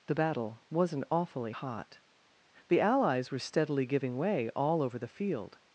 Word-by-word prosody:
The 150 - 0
battle 120 -8 -1
wasn't 160 -4 +1
awfully 160 -9 -1
hot; 110 - -9 0.7
the 175 - +6
allies 130 - +3
were 135 - -3
steadily 145 -2 +1
giving 130 -1 -1
way 185 - +1
all 150 +3 +1
over 125 -2 -2
the 120 -1 -8
field. 190 +6 -5
140 Hz, 155 wpm, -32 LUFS, 125-165 Hz, 0.7 s, the